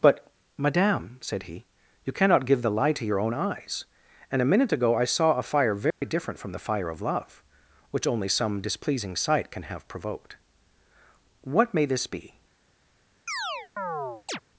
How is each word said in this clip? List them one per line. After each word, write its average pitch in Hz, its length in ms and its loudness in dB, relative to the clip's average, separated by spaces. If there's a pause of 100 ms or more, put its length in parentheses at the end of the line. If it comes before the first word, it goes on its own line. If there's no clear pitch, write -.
"But, - 260 6 (300)
madame," 143 640 0
said 98 220 -4
he, - 240 -12 (380)
"you 139 60 -4
cannot 170 340 4
give 123 160 4
the 117 100 2
lie 123 220 2
to 120 120 -4
your 104 140 2
own 110 140 0
eyes; 151 520 -6 (460)
and 131 100 2
a 123 40 4
minute 202 280 4
ago 120 220 2
I 120 100 2
saw 160 320 2
a 123 60 -2
fire 127 320 2
very 120 300 -2
different 104 340 -6
from 101 120 -8
the 87 80 -8
fire 101 300 -2
of 82 120 -8
love, 131 420 -6 (480)
which 139 160 -2
only 113 200 0
some 101 340 0
displeasing 104 540 -4
sight 151 360 0
can 90 120 -10
have 82 240 -10
provoked. - 500 -10 (1040)
What 160 320 0
may 156 120 4
this 131 220 -2
be? - 340 -12 (2250)